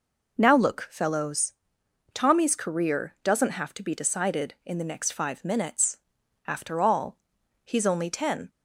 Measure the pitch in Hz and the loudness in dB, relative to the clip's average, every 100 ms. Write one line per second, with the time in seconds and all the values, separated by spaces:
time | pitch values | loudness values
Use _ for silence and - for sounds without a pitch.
0 | _ _ _ - 226 285 175 - - - | _ _ _ 4 6 6 4 0 -14 -4
1 | 156 156 151 147 - _ _ _ _ _ | -2 -2 -4 -4 -6 _ _ _ _ _
2 | _ - 262 330 320 - - 160 170 147 | _ 0 4 4 2 0 -4 -2 0 0
3 | - _ 190 214 254 185 151 - 185 156 | -4 _ 0 2 2 -2 -8 -6 -6 -4
4 | 151 185 190 156 147 - - 175 165 151 | -4 -2 -2 -2 -6 -10 -8 -6 -6 -4
5 | - - 147 135 175 226 160 - - - | -6 -4 -6 -4 -4 -2 -2 -2 -2 -2
6 | _ _ _ _ - 151 - 165 202 175 | _ _ _ _ -8 -8 -6 0 2 2
7 | 107 - _ _ _ _ - 233 208 175 | -2 -12 _ _ _ _ -4 0 2 0
8 | 170 - 302 190 180 _ | -2 -2 -2 -4 -8 _